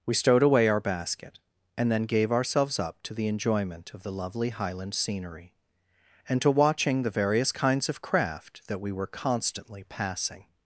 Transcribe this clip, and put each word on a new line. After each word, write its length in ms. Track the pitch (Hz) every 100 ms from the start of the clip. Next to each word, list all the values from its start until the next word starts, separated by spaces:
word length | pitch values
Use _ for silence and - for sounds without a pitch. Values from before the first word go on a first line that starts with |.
We 80 | -
stowed 300 | 117 - 123
away 240 | 143 135 113
our 120 | 107
basket 600 | 101 90 87 - - - _ _ _ -
and 140 | 120
then 120 | 110
gave 280 | 110 110 110
ourselves 480 | 120 127 147 139 -
up 220 | 82 -
to 100 | -
the 140 | 110 107
enjoyment 680 | 107 117 107 95 85 -
of 100 | 98
the 80 | 104
lovely 380 | 95 92 113 117
Highland 440 | 110 95 92 95
scenery, 640 | - - 98 90 82 87 _ _ _ _ _ _ _ -
and 140 | 127
to 100 | 147
watching 500 | 139 147 156 151 131
the 80 | 120
various 420 | 107 101 110 131
kinds 380 | - 131 135 -
of 120 | 147
craft 680 | - 180 98 78 - - -
that 140 | 101
we 100 | 101
were 160 | 95 95
constantly 760 | - 135 120 - - - 101
passing. 600 | 95 - 98 90 - 92 - _